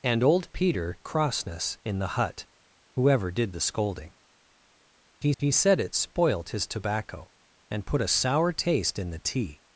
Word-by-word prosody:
And 120 -2 +2
old 170 +6 +4
Peter 125 - -1
crossness 140 - -2
in 105 -4 -3
the 95 -1 -2
hut, - - -3 0.5
whoever 130 -8 +3
did 115 0 -1
the 85 - -9
scolding. 105 -4 -2 1.1
He 145 0 +2
he 145 0 +1
said 195 +7 +6
it - - -3
spoilt 135 - +1
his 105 - -2
tobacco 110 0 -5 0.4
and 105 -1 -5
put 145 - 0
a - - -2
sour 155 +7 +3
taste 170 -6 0
in 90 -3 -5
the 80 - -9
tea. 85 - -4
115 Hz, 160 wpm, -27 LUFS, 95-145 Hz, 1.1 s, said